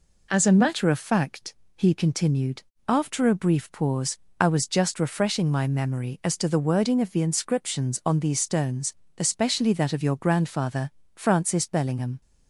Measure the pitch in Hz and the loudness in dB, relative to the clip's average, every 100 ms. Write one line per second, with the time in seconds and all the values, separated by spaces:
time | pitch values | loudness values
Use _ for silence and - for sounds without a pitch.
0 | _ _ _ 196 202 190 262 - 175 147 | _ _ _ 2 6 6 6 2 0 0
1 | - 214 139 - - - - _ 185 160 | 0 0 0 -6 -18 -20 -20 _ 2 4
2 | 165 - 165 139 131 131 _ _ - 262 | 0 2 0 0 -2 -6 _ _ -2 0
3 | 302 - 240 190 180 156 - - 147 131 | -2 0 0 2 2 0 -2 -4 -2 -2
4 | 131 - - - 175 160 - 185 180 - | -4 -8 -16 0 2 2 0 0 -2 -2
5 | 156 - 202 - 160 143 135 139 135 127 | -6 -2 -2 0 0 0 0 -2 -2 -4
6 | 123 127 131 - 170 160 147 180 220 247 | -6 -6 -6 -2 0 0 2 0 2 0
7 | 214 170 160 160 - 247 - - 131 123 | 0 0 0 -2 -2 -4 -4 -4 -4 -2
8 | - 160 151 139 - 170 135 127 139 - | 0 0 0 -2 -2 -2 -2 -4 -8 -10
9 | - - 175 - 240 - 226 170 143 151 | -20 -6 -6 -2 -2 0 0 2 0 0
10 | 147 139 180 170 160 - 131 135 135 - | -2 0 0 0 0 -2 -4 -4 -8 -10
11 | - - - 180 170 175 - 170 131 127 | -20 -6 0 0 2 -2 -2 -2 -2 -4
12 | 123 131 _ _ | -6 -8 _ _